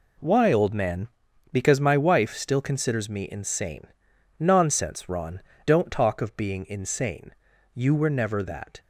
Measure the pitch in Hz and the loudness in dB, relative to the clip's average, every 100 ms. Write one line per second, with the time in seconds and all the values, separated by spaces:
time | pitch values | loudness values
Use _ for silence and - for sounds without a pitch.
0 | _ _ 151 226 226 113 101 107 92 87 | _ _ 0 4 4 4 2 2 -2 -4
1 | 107 _ _ _ _ 127 151 139 143 143 | -8 _ _ _ _ 2 4 4 4 2
2 | 156 165 107 - - 135 - 135 - 113 | 4 2 2 -4 -2 -2 -2 -4 -2 -2
3 | 107 104 98 101 98 - 92 73 - _ | -4 -6 -8 -8 -6 -6 -6 -8 -18 _
4 | _ _ _ _ 165 190 160 - 85 - | _ _ _ _ 4 4 4 0 -4 -8
5 | - 90 80 92 - _ - 160 175 - | -8 -6 -6 -12 -16 _ 2 2 2 0
6 | 117 - 117 - 104 95 92 101 95 - | 0 0 -8 -4 -6 -6 -8 -10 -8 -4
7 | 120 78 - _ _ _ _ - 127 151 | -6 -6 -16 _ _ _ _ -4 0 2
8 | 151 135 107 104 95 78 - - | 0 0 -2 -2 -4 -8 -12 -18